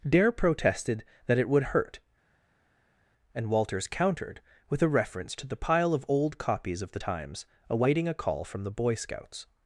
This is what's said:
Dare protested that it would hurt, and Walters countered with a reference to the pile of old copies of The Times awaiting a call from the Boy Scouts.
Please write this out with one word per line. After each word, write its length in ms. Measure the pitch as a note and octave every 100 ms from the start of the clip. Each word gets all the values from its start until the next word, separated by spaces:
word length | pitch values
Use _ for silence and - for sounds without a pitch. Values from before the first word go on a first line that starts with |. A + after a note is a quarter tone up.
| C#3+
Dare 240 | E3 A3
protested 720 | A#3+ F3+ D#3 A2 - - A2 - _ -
that 100 | B2
it 100 | B2+
would 160 | C#3+
hurt, 380 | C3+ - - - _ _ _ _ _ _ _ _ _ _ _ _ _
and 160 | C3 A2
Walters 380 | A2 G#2+ F#2+ -
countered 520 | - F#3 F3 - - _ _ _
with 120 | C#3+
a 60 | E3
reference 480 | C3+ - F#2 - -
to 100 | C3
the 100 | C#3+
pile 380 | - E3 E3+
of 120 | D3+ -
old 300 | C#3 D3+ D3
copies 440 | - G#2 G2 F2
of 100 | F#2+
The 80 | -
Times 500 | - E2+ C#2+ D2+ - _ _
awaiting 380 | A2+ B2 D3+ E3
a 60 |
call 300 | D#3+ - D2
from 200 | E2+ F#2+
the 80 | G2
Boy 240 | G#2 A#2+ A2+
Scouts. 500 | - - - - - _